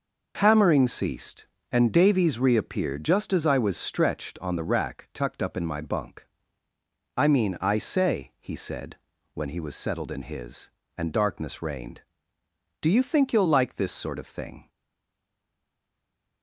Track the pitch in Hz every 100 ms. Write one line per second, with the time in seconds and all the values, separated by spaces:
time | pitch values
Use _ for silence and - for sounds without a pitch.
0 | _ _ _ - 208 220 196 147 127 -
1 | 90 60 - - _ _ _ 123 120 127
2 | 190 185 170 117 131 117 - 107 76 71
3 | 78 196 - 185 151 135 107 90 - -
4 | 151 78 - - 90 87 82 113 76 -
5 | - - 139 - 95 92 85 76 76 80
6 | 62 - _ _ _ _ _ _ _ _
7 | _ - 147 139 104 90 98 107 - 185
8 | 185 85 69 _ - 78 - 69 71 -
9 | _ _ _ - 73 82 76 - - 82
10 | 76 67 65 71 60 - - _ _ -
11 | 85 107 104 - 76 - 80 67 60 -
12 | _ _ _ _ _ _ _ _ 160 214
13 | 262 294 269 220 185 139 127 - 92 -
14 | 80 73 73 - 65 62 - _ _ _
15 | _ _ _ _ _ _ _ _ _ _
16 | _ _ _ _